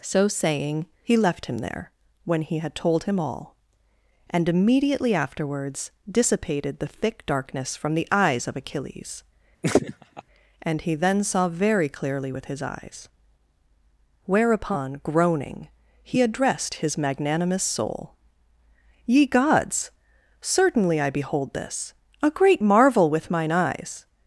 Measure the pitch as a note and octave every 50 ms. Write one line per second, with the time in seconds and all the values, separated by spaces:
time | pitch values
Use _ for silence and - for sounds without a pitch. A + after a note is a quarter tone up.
0 | - - - F#3+ G3+ G#3 - - - D#3+ D3+ C#3 C#3+ D3 D3+ D#3 E3 _ _ _
1 | _ - A#3 A3+ G#3+ F3+ E3 - - - B2+ - - - - - F3+ - _ _
2 | _ _ _ _ _ F3 E3+ D#3+ D#3 - E3+ D#3 D#3+ D3 _ - - F3 E3 E3
3 | - - G3+ F#3+ D#3 C3+ - - - - _ _ _ _ _ _ _ _ _ _
4 | _ _ _ _ _ _ - F3 E3 F3 E3+ F3+ F#3+ A3+ B3+ C#4 C#4+ C#4 C#4+ -
5 | B3+ A#3+ G#3 E3 C#3 C3+ - - D#3 C#3 C#3+ C#3 C#3 C#3 C#3 - - - _ _
6 | _ G#3 F#3 A3+ B3 - G#3+ F#3 - - D3+ C#3+ - C#3 D3+ - D3+ D3 - -
7 | - A3 - - - - D3 C3+ B2+ - - C3+ C3 - - - - D3+ D#3 E3
8 | - - - G3+ G3 E3 C3 B2 - - - C3+ - - - D3+ C3+ - - -
9 | - - - - _ _ _ _ _ _ _ _ - - - - - - - _
10 | - _ _ - - _ _ _ _ _ _ _ - E3 D#3+ D3+ - F3 D#3+ D3
11 | F3 F#3 G3 G3+ G3+ - - F#3+ F3+ F3 E3+ E3 G3 G#3+ A3 G3+ D#3+ C#3 - -
12 | - C#3 C#3 C#3 C3+ C3+ C3 C3 - - C#3+ C3 C3+ B2+ - - - - - -
13 | - - _ _ _ _ _ _ _ _ _ _ _ _ _ _ _ _ _ _
14 | _ _ _ _ _ - F#3 G#3+ A#3 A#3 A3+ G3+ - - G3 C#3+ C3+ C3 C#3 C#3
15 | _ - D3 E3 E3+ F3 E3 D3 C3 - - - D#3 - _ _ _ _ _ _
16 | _ - - B3+ B3 A#3 A3 - C4+ B3 - - - - - - - D3+ - E3
17 | D3 C#3 C3+ - D3 D3 D3+ E3 F3 F3+ F#3 F#3+ - - - - G#2+ - G1+ -
18 | - - _ _ _ _ _ _ _ _ _ _ _ _ _ _ _ _ _ _
19 | _ - A#3 C#4+ D4 B3+ - B3 C4 D#4 B3+ C3+ - - - - - - _ _
20 | _ _ _ _ _ _ _ _ - - - - F#4+ F4+ - A#3+ F#3+ F3 E3 D3+
21 | C#3+ C#3+ C3+ C#3+ C#3 - - C#3+ C#3 - - - - - - - - - _ _
22 | _ _ _ _ - D4+ D4+ - F#4+ G4 F#4 - G#3 G#3 G3 A3 B3+ C#4 A#3+ G3+
23 | F3 D3+ D3+ D#3+ - - F3+ E3 D#3+ D#3 D#3+ F3+ F3 C#3 - - - - - -
24 | _ _ _ _ _